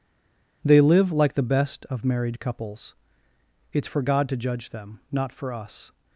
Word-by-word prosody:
They 145 Hz, 0 st, +9 dB
live 175 Hz, +6 st, +6 dB
like 150 Hz, -4 st, +2 dB
the 140 Hz, -, +1 dB
best 135 Hz, +2 st, -1 dB
of 125 Hz, -4 st, -6 dB
married 120 Hz, -2 st, -1 dB
couples; 115 Hz, -4 st, -8 dB, 0.8 s
it's 145 Hz, -, -2 dB
for 145 Hz, -, -2 dB
God 140 Hz, +1 st, +1 dB
to 135 Hz, -, -3 dB
judge 120 Hz, -1 st, -5 dB
them, 110 Hz, 0 st, -13 dB
not 135 Hz, -3 st, -3 dB
for 130 Hz, -2 st, -8 dB
us. 110 Hz, -4 st, -11 dB
130 Hz, 165 wpm, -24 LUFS, 120-145 Hz, 0.8 s, They